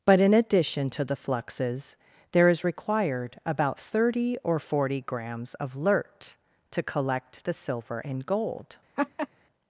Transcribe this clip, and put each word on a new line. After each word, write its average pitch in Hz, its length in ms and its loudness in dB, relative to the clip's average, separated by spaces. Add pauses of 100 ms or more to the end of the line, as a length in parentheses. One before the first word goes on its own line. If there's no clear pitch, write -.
But 190 140 8
in 196 140 6
addition 180 580 2
to 143 140 -4
the 139 100 -2
fluxes 127 800 -6 (360)
there 175 160 6
is 170 160 2
required 165 800 -4
about 147 360 -2
thirty 240 640 0
or 165 160 0
forty 139 420 -2
grams 117 540 -8
of 131 200 -8
lert 165 600 -2 (340)
to 170 140 -4
collect - 640 -4
the 175 80 -2
silver 117 500 -6
and 131 220 -8
gold. 202 500 -6 (920)